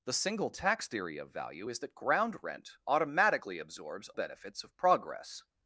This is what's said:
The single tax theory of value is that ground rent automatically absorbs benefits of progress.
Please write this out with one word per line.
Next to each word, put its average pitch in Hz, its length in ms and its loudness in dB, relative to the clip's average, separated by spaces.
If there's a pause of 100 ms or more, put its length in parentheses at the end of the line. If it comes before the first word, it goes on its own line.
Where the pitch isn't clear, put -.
The 127 80 -2
single 190 360 0
tax 202 380 0
theory 87 320 -4
of 69 100 -10
value 73 400 -8
is 120 140 -6
that 143 120 -8
ground 175 480 2
rent - 360 -10 (100)
automatically 147 720 2
absorbs 80 520 -10
benefits 98 520 -6
of - 140 -20
progress. 113 680 2 (220)